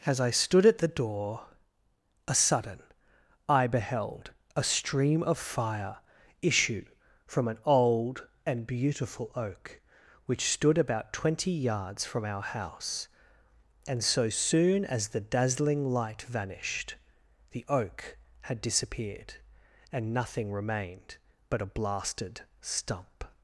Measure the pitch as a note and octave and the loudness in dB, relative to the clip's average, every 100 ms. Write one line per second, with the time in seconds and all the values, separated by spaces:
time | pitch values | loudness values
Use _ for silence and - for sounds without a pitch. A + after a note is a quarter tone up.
0 | - C3 B2 - - F#3 G#3+ - D#3+ - | 0 2 2 2 6 8 8 6 0 0
1 | A2+ G#2 G#2 A2+ - - _ _ _ _ | -2 -2 -4 -6 -12 -20 _ _ _ _
2 | _ _ - C3+ - C3 G#2 F#2+ - - | _ _ -2 2 4 2 0 -12 -18 -20
3 | _ _ _ _ - C#3 B2 B2 G2+ A#2+ | _ _ _ _ 4 4 6 2 0 -2
4 | G#2 - - _ _ - - - - C#3 | -2 -6 -16 _ _ -2 0 -2 0 2
5 | C#3+ D#3+ E3+ - - - A2+ G#2+ G2 G2 | 4 4 2 0 -2 -2 -2 -2 -6 -10
6 | _ _ - _ - - - G#2 - _ | _ _ -20 _ 2 4 2 -2 -8 _
7 | _ _ _ - A#2 A2 - C3+ A#2+ A#2 | _ _ _ -2 -2 -2 4 6 6 4
8 | A#2+ C3 - _ - A#2+ A#2 B2 C#3 C#3 | 0 -6 -14 _ -4 -4 -4 -2 0 0
9 | A#2+ - A#2 - G#2+ - - - _ - | -6 -6 -8 -6 -8 -10 -18 -20 _ -20
10 | - - - B2+ - - D3 D#3+ C3+ A2 | -20 -14 -4 -2 0 4 4 4 2 -2
11 | - - D#3+ D#3+ F#3 E3+ B2 G#2+ F#2+ G#2 | -4 -2 0 0 -2 0 0 -2 -6 -8
12 | - A#2+ G#2+ G2+ - A#2 F2+ - - - | -6 -4 -4 -6 -6 -6 -8 -8 -8 -8
13 | - _ - _ _ _ _ _ - B2 | -10 _ -20 _ _ _ _ _ -6 -2
14 | G#2 - A2+ - - D#3+ F3+ G3 G3 B2 | 0 2 2 0 2 4 4 2 0 -2
15 | G2+ A2+ G#2 B2 B2+ B2 D3 D3 C3+ B2 | -2 -4 -2 0 2 2 0 2 0 0
16 | A2 G#2 - A#2 G2 F2+ - - - - | -2 -8 -8 -6 -6 -8 -8 -8 -8 -14
17 | _ _ _ _ _ B2 - C#3 G2 - | _ _ _ _ _ -12 0 0 0 -8
18 | - - - - - A#2+ A2+ - - - | -14 -18 -20 -20 -8 -6 -2 -2 -2 -6
19 | G#2+ G2 - - - - _ - - C3+ | -8 -10 -16 -20 -20 -20 _ -20 -8 -4
20 | A2 A#2+ A2+ - G#2 G2+ G#2 G#2+ F#2 F#2 | -2 -2 -2 -4 -4 -4 -4 -4 -4 -12
21 | - - _ _ _ A#2+ G2 - G#2 G2+ | -18 -20 _ _ _ -6 -4 -4 -2 -2
22 | - - F#2+ A2+ - _ - - - F#2+ | -6 -8 -10 -12 -20 _ -8 -8 -6 -8
23 | - _ - _ | -10 _ -16 _